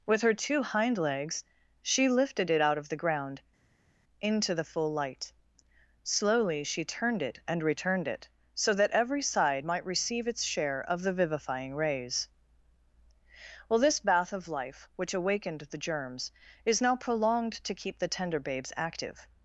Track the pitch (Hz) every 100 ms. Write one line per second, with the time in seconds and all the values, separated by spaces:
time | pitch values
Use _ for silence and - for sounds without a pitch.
0 | - 208 233 214 - 294 220 214 233 220
1 | 151 135 156 - - _ _ _ - -
2 | 262 247 269 - 175 160 151 147 147 151
3 | 165 151 139 135 _ _ _ _ _ _
4 | _ _ 208 214 208 165 156 170 156 151
5 | 139 - - _ _ _ _ _ _ _
6 | - - 208 233 202 151 147 - 160 -
7 | 233 220 131 - - 165 156 147 185 190
8 | 160 - - _ _ - - 196 202 214
9 | 240 285 269 202 156 139 156 175 180 180
10 | - 233 233 233 - - 147 135 - 175
11 | 185 185 170 151 - 131 131 139 156 135
12 | 123 - - _ _ _ _ _ _ _
13 | - _ _ - - - - 226 285 302
14 | 202 175 180 196 165 147 127 - - -
15 | 180 190 180 208 190 156 147 156 170 151
16 | 131 127 - _ - - - 226 247 254
17 | - 226 214 233 226 - - 190 190 -
18 | 175 - 180 156 143 131 127 - 165 -
19 | 110 - - _